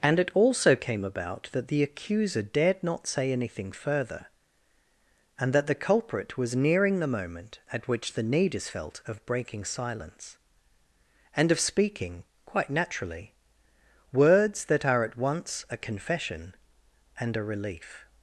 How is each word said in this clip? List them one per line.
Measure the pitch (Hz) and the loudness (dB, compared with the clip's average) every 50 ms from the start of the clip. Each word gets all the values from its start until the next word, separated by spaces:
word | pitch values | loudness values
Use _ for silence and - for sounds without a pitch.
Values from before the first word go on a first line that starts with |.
| - | 6
And | 147 160 175 | 6 4 4
it | 180 - - | 2 4 6
also | 185 220 262 247 - - 165 135 | 6 6 6 6 6 6 6 6
came | - - - 113 104 98 | 6 4 -4 -4 -4 -4
about | 98 95 98 87 87 95 - - - | -4 -6 -6 -6 -6 -8 -8 -10 -6
that | - 131 123 | -6 -6 -4
the | 131 151 147 143 | 0 0 0 0
accuser | 139 - - - - 208 214 214 196 - 117 | 0 -2 -16 -6 -2 0 0 0 0 -2 -4
dared | 104 104 - 147 156 180 190 185 - | -4 0 0 2 4 4 2 2 -2
not | 170 170 - - | -4 -4 -4 -6
say | - - 143 131 135 | -4 -4 -2 -2 0
anything | 131 123 123 110 - - 98 98 | 0 -2 -2 -4 -6 -8 -10 -10
further | - - - 147 143 147 127 - 80 - - - _ _ _ _ _ _ _ _ _ _ _ _ _ _ _ _ _ _ _ _ _ - | -10 -8 -4 -2 -2 -2 -2 -4 -8 -14 -14 -18 _ _ _ _ _ _ _ _ _ _ _ _ _ _ _ _ _ _ _ _ _ -2
and | 127 131 127 | 0 2 4
that | 147 143 | 2 2
the | 151 160 - | 2 -4 -2
culprit | - - 196 233 - - - 101 - - - | 2 2 2 2 2 -2 -6 -6 -6 -6 -4
was | - 123 117 123 | -4 -4 0 0
nearing | 127 135 151 165 190 202 196 196 185 | 2 2 4 4 4 2 2 2 0
the | 160 | -2
moment | 143 120 104 92 85 85 85 95 110 - - _ - - | -2 -2 -4 -4 -8 -10 -14 -14 -16 -20 -20 _ -10 -10
at | 117 - | -8 -2
which | - 120 113 - - - | -2 -4 -2 -4 -6 -4
the | - | -4
need | 110 113 131 160 196 185 - | -2 0 2 2 0 0 -2
is | 98 - | -6 -8
felt | - - 92 78 78 - - _ | -8 -8 -8 -8 -8 -12 -14 _
of | - 107 101 _ | -12 -12 -12 _
breaking | - 123 123 120 - - 104 95 | -4 -4 -4 -4 -6 -10 -10 -8
silence | - - - 123 120 117 110 78 82 - - - - - _ _ _ _ _ _ _ _ _ _ _ _ _ _ _ _ _ _ _ - | -8 -6 -6 -6 -6 -6 -8 -12 -14 -16 -18 -20 -20 -20 _ _ _ _ _ _ _ _ _ _ _ _ _ _ _ _ _ _ _ 0
and | 147 151 165 | 2 4 4
of | 170 160 | 4 2
speaking, | - - - - 208 208 208 - 95 87 87 87 - _ _ _ _ | 2 0 2 2 0 0 -2 -6 -8 -8 -8 -12 -16 _ _ _ _
quite | - - 202 - - | -4 -2 -2 -2 0
naturally, | 139 156 175 - - - 101 87 82 82 98 - _ _ _ _ _ _ _ _ _ _ _ _ _ _ _ _ | 0 -2 0 -2 -4 -8 -6 -8 -8 -10 -12 -16 _ _ _ _ _ _ _ _ _ _ _ _ _ _ _ _
words | - 131 143 156 180 202 214 214 208 - - | 4 6 8 8 8 8 6 2 -2 -6 0
that | - 156 143 - | 0 0 2 4
are | 135 127 120 113 | 2 4 4 2
at | 110 - | 0 -2
once | 117 123 139 151 175 - - - - - - | -2 -2 -2 -2 -2 -6 -8 -10 -10 -8 -10
a | 120 | -10
confession | - - - 110 98 - - 170 165 - - 85 82 82 95 - _ _ _ _ _ _ _ _ _ _ _ _ - | -10 -6 -8 -8 -6 -2 -4 -4 -4 -4 -8 -8 -10 -12 -16 -18 _ _ _ _ _ _ _ _ _ _ _ _ -6
and | 123 117 110 | -4 -2 -2
a | 113 | -4
relief. | 104 107 107 101 101 104 87 80 - - - - - _ _ _ | -4 -4 -4 -4 -6 -6 -8 -10 -14 -18 -20 -20 -20 _ _ _